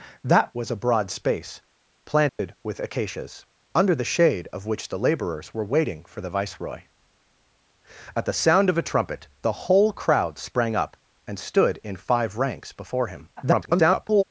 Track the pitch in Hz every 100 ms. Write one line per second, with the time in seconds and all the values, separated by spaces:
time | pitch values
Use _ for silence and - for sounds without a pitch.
0 | - - 127 180 - 120 117 107 120 117
1 | 95 - 135 98 - - _ _ _ _
2 | - 151 147 - 90 - 110 101 107 -
3 | 104 - 67 - _ _ _ 160 196 143
4 | 120 - 170 98 82 101 101 110 - 95
5 | 127 160 95 78 - 110 104 143 135 80
6 | 85 - 90 98 101 - 82 64 - _
7 | _ _ _ _ _ _ _ _ _ -
8 | - - 110 - 160 170 190 165 - 127
9 | 101 73 - _ 113 107 - 190 214 -
10 | - 135 87 78 - 127 117 107 76 -
11 | _ _ - 98 - 196 131 90 107 95
12 | - 120 113 104 135 78 - - 95 127
13 | 113 85 - - 127 117 - 180 160 190
14 | - 214 196